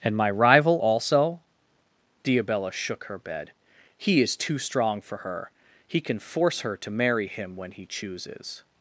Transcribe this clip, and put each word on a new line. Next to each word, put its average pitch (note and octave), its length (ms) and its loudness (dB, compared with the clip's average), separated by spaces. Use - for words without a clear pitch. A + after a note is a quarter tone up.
"And G#2+ 120 2
my G#2+ 140 2
rival C3 520 6
also?" C#3+ 600 2
Diabella G#2+ 500 0
shook - 320 -8
her G2 140 -12
bed. D#2 340 -10
"He F3 260 4
is G#2+ 140 2
too D3 220 -4
strong A2 440 -2
for - 160 -10
her. F2+ 340 -10
He E3 140 -2
can A2+ 180 -4
force - 420 -2
her G#2 160 -4
to - 140 -12
marry A2+ 360 0
him F#2 300 -10
when F#2 140 -10
he F#2 160 -16
chooses." - 760 -12